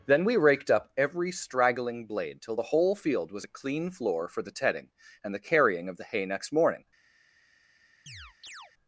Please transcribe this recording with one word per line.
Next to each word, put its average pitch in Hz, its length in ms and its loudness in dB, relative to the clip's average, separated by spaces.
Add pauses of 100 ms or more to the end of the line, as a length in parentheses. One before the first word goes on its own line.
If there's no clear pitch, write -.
Then 147 200 4
we 233 120 2
raked 143 340 4
up 107 260 2
every 175 340 -2
straggling 123 760 -2
blade, 85 340 -6
till 113 140 -6
the 113 100 -2
whole 180 320 2
field 101 380 -2
was 101 100 -10
a - 60 -14
clean 151 420 -6
floor 90 380 -2
for 107 160 -8
the 98 80 -12
tedding 85 400 -2 (320)
and 101 100 -6
the 101 60 -6
carrying 101 480 2
of 90 100 -10
the 87 60 -14
hay 101 200 -4
next 95 280 -6
morning. 143 340 2 (2000)